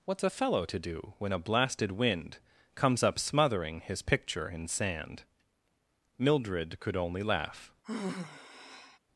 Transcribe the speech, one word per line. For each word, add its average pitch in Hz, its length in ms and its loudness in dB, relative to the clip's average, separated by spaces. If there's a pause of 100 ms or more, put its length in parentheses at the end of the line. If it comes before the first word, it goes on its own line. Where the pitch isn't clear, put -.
'What's 190 200 -2
a 190 80 4
fellow 202 340 2
to - 140 -4
do 85 400 -6
when 101 120 0
a 95 60 2
blasted 110 540 2
wind 98 480 0 (340)
comes 127 300 4
up 104 160 4
smothering 95 640 2
his - 200 -6
picture - 480 0
in 82 200 -8
sand?' - 560 -4 (960)
Mildred 110 600 2
could 95 160 -4
only 90 260 -2
laugh 101 520 -2 (1400)